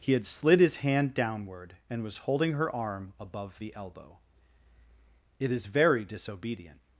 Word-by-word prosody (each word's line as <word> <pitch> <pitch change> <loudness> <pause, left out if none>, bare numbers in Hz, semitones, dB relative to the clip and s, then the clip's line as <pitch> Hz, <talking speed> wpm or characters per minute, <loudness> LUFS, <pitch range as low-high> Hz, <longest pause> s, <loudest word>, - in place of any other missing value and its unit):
He 135 - +2
had 125 -5 +1
slid 155 - +5
his 175 -4 +6
hand 140 -1 +1
downward, 100 -7 -5
and 115 -2 -6
was 105 -1 -8
holding 155 +7 0
her 160 +2 -1
arm 100 -4 -7
above 100 -1 -12
the 110 0 -12
elbow. 100 -3 -16 1.2
"It 135 -2 -2
is 120 -4 -3
very 125 +1 +4
disobedient. 100 -5 -10
110 Hz, 155 wpm, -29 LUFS, 100-135 Hz, 1.2 s, his